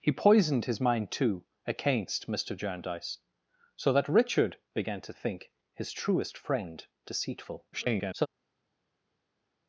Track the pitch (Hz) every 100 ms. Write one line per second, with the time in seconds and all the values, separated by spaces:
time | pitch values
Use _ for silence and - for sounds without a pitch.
0 | - 135 208 220 151 131 113 110 123 117
1 | 107 - 113 92 _ _ - 117 147 123
2 | 92 - - 107 - 98 104 90 90 87
3 | - - _ _ _ _ _ - 143 131
4 | 139 180 247 - 107 - _ - 104 101
5 | - - 117 92 - _ _ - 117 -
6 | - 175 - - - 135 90 80 - _
7 | - - - - - 85 _ - 127 107
8 | 95 - 147 _ _ _ _ _ _ _
9 | _ _ _ _ _ _